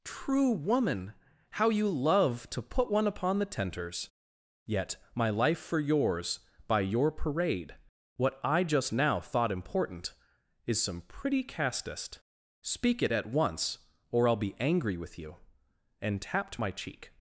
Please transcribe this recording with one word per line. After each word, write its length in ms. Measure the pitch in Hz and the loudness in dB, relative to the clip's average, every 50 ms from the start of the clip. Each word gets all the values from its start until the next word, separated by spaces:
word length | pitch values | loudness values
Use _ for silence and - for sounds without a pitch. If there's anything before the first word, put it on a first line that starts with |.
| _ | _
"True 480 | - - - - - 269 277 277 254 | -12 -12 -8 -2 0 2 4 4 4
woman! 600 | 226 165 143 180 226 269 247 175 120 95 92 98 - - _ _ _ _ _ _ - | 2 0 2 0 2 2 2 2 0 -2 -4 -8 -12 -18 _ _ _ _ _ _ -2
How 140 | - 214 226 | 2 2 4
you 180 | 220 208 214 | 4 4 2
love 640 | 208 180 131 131 151 180 202 180 135 120 120 - - | 2 0 2 2 4 6 6 6 4 2 -2 -6 -8
to 120 | - - | -8 -8
put 280 | - - - - - - | -8 -2 0 0 2 4
one 160 | 208 208 220 | 2 2 2
upon 340 | 208 - - 185 180 190 202 | 2 -2 0 0 0 2 0
the 60 | 202 | 0
tenters! 640 | 196 - - 98 92 80 90 87 87 87 - - - _ _ _ _ _ _ _ _ _ _ _ | -2 -2 -4 -4 -4 -4 -6 -8 -6 -6 -10 -10 -10 _ _ _ _ _ _ _ _ _ _ _
Yet, 300 | - 107 95 87 - - - - _ - | -2 -2 -2 -2 -2 -8 -12 -12 _ -2
my 160 | 123 117 113 | 0 0 0
life 300 | 104 107 120 147 170 - | 2 2 2 2 2 -2
for 200 | - - 170 160 | -4 -4 -2 -2
yours, 680 | 147 139 151 147 127 104 87 85 87 - - - _ _ _ - - | 0 2 2 2 2 2 0 -2 -4 -6 -8 -8 _ _ _ -20 -2
by 140 | - 113 107 | 0 2 2
your 300 | 98 98 101 117 139 156 | 2 2 2 2 2 2
parade, 640 | 151 - - 156 143 160 175 175 - 90 80 - - - - - _ _ _ _ _ | 0 0 -2 0 0 0 0 0 0 -2 -4 -10 -16 -20 -20 -20 _ _ _ _ _
what 240 | - 123 131 - - - | 0 0 0 0 0 0
I 200 | 131 147 175 185 | 2 2 2 4
just 280 | 160 151 139 123 - | 4 2 2 2 2
now 280 | 110 120 147 147 110 87 | 0 2 2 2 2 0
thought 320 | - - - 120 117 113 | -2 0 0 2 2 2
important, 640 | 98 92 - - - 190 185 - 90 85 - - - _ _ _ _ _ _ _ _ _ _ | 0 -2 -4 -2 -2 -2 -2 -2 -4 -10 -10 -12 -12 _ _ _ _ _ _ _ _ _ _
is 160 | - 117 - | -2 0 0
some 200 | - - 87 87 | 0 -2 -4 -8
pretty 420 | - _ - - - 277 277 269 254 | -10 _ -16 -6 -4 0 0 0 -2
castest! 760 | - - - 151 127 - - - 85 76 - - - - - _ _ _ _ _ _ _ _ _ | -4 -6 -4 -4 -2 -2 -4 -8 -6 -8 -8 -10 -12 -14 -18 _ _ _ _ _ _ _ _ _
Speak 380 | - - - - 240 240 240 | -8 -6 0 0 0 2 2
it 120 | 135 107 | 0 0
at 140 | 117 107 - | 0 0 -2
once, 540 | 107 120 147 156 104 82 82 - - - - _ _ _ _ _ _ | 0 0 2 2 2 0 -4 -6 -6 -6 -10 _ _ _ _ _ _
or 160 | - 120 120 | 2 4 4
I'll 80 | 120 117 | 4 4
be 200 | 107 107 98 - | 2 0 -4 -2
angry 380 | - - 147 175 180 135 107 92 | -2 0 2 2 2 2 0 -2
with 220 | 85 85 80 - | -2 -6 -10 -10
you;" 180 | - 78 76 - - - - _ _ _ _ _ _ _ _ _ _ | -12 -12 -12 -14 -16 -20 -20 _ _ _ _ _ _ _ _ _ _
and 220 | - 107 101 95 | -4 -2 -2 -2
tapped 400 | - - - 196 196 - - - | -4 -4 -4 -4 -4 -4 -6 -4
my 100 | 113 98 | -4 -4
cheek. 440 | - - - - - - - - _ _ _ _ | -4 -6 -10 -12 -12 -14 -20 -20 _ _ _ _